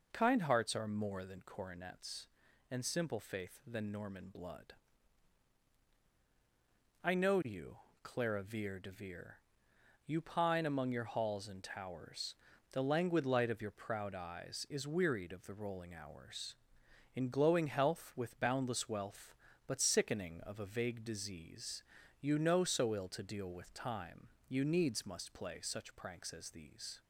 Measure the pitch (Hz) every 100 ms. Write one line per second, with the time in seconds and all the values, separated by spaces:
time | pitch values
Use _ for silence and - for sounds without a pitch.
0 | _ - 226 262 156 117 110 - 107 104
1 | 104 98 95 95 - - 92 87 90 92
2 | - - - _ _ _ _ 127 123 175
3 | 170 110 - 98 90 - 123 117 107 104
4 | 104 92 92 90 87 76 - - _ _
5 | _ _ _ _ _ _ _ _ _ _
6 | _ _ _ _ _ _ _ _ _ _
7 | 175 180 190 196 131 92 65 - - _
8 | - - 117 104 98 113 101 95 95 95
9 | 98 87 - - _ _ _ _ _ _
10 | - 160 - - 170 165 160 139 127 120
11 | 113 120 110 101 104 95 - - 95 85
12 | - - - - - - _ 131 135 156
13 | 180 165 131 127 117 110 104 - - 110
14 | 101 92 87 87 90 - - 143 143 165
15 | 175 113 87 90 - 98 101 92 87 85
16 | 73 71 65 - - - _ - _ -
17 | - - 127 131 151 170 151 123 143 165
18 | - - 117 - 123 131 127 123 - 104
19 | 101 - - - - - - 135 - -
20 | - 110 87 82 - 104 98 117 120 117
21 | 113 104 101 87 80 - - - _ -
22 | - _ 139 151 160 175 180 - 120 107
23 | 92 - 101 104 92 90 - - 131 110
24 | 85 - - _ _ 131 143 170 160 110
25 | 104 87 - - 92 82 - 113 - -
26 | 98 87 - 85 - 85 71 - - -